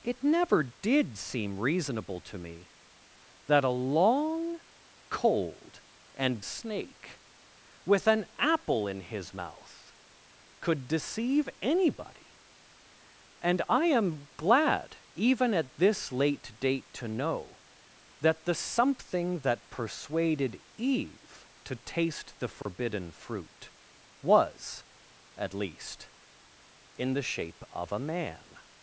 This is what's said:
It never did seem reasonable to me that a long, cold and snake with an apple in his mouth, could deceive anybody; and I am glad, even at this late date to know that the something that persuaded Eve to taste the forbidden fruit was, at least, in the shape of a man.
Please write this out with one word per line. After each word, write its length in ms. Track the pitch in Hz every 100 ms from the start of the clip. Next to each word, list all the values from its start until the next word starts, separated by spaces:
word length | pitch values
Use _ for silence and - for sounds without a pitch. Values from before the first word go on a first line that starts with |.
It 200 | - 247
never 400 | 285 339 349 185
did 520 | 131 - 208 294 180 107
seem 420 | - 127 101 98
reasonable 600 | 120 180 139 113 98 90
to 180 | - 95
me 320 | 85 82 87 - - - - - - -
that 180 | - 147
a 160 | 135 123
long, 800 | 131 151 196 269 311 320 339 339 - - - - -
cold 720 | - 233 123 87 - - - - - -
and 260 | - 131 117
snake 800 | - - 226 208 - - - - - - - - - -
with 240 | - 196 214
an 180 | 220 190 -
apple 520 | 240 330 - 123 101
in 120 | 98
his 320 | 92 107 87
mouth, 600 | 95 87 - - - - - - - - - - -
could 280 | - 151 127
deceive 600 | 156 - - 240 285 285 -
anybody; 800 | 247 349 349 - - - - - - - - - - - - - - -
and 220 | 175 180 -
I 180 | 240 339
am 420 | 262 196 156 143 -
glad, 600 | 160 262 311 90 - - -
even 400 | - 233 254 247
at 240 | 196 135 -
this 340 | 190 202 -
late 460 | 127 143 143 - 107
date 340 | 131 135 -
to 140 | - 117
know 520 | 110 151 120 67 - - - - - - -
that 240 | 156 156
the 100 | -
something 840 | 170 - - 277 262 - 180 175 175
that 300 | 131 117 -
persuaded 880 | - 113 - - 160 165 147 131 104 - -
Eve 680 | 269 254 85 76 - - - -
to 120 | - 123
taste 640 | - - 165 - - -
the 80 | 120
forbidden 640 | - - 90 120 101 87
fruit 580 | - - 110 80 - - - - - - -
was, 640 | 143 202 87 - - - - - - - - -
at 180 | 98
least, 560 | 95 98 73 - - - - - - - - - - - -
in 160 | 127
the 100 | 135
shape 420 | 127 - 82 - -
of 220 | 87 87
a 80 | 104
man. 580 | 143 170 127 80 - - - -